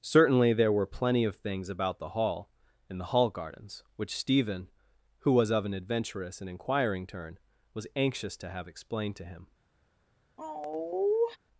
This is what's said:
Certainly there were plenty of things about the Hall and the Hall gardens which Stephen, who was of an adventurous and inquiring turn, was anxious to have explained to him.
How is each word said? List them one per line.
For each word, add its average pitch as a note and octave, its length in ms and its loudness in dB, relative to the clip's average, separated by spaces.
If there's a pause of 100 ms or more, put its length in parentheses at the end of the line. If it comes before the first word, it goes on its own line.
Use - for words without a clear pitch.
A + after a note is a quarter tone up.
Certainly B2+ 520 6
there A2 180 4
were G2+ 160 2
plenty B2 360 2
of G#2 120 -2
things F#2+ 340 -6
about F#2+ 300 -4
the D#2 100 -8
Hall G#2+ 400 -2 (400)
and F#2 100 -6
the F2+ 120 -6
Hall B2 180 4
gardens - 540 -12 (140)
which - 200 -6
Stephen, G#2 520 0 (500)
who - 120 2
was A#2 200 4
of G#2+ 120 2
an G2+ 120 -4
adventurous G2 680 -6
and F#2+ 80 -8
inquiring G2 560 -2
turn, F2 320 -12 (360)
was G#2+ 140 -10 (100)
anxious C3+ 400 -2
to F#2 120 -12
have F2+ 200 -10
explained G#2 480 -6
to F2 80 -14
him. F2+ 240 -16 (2000)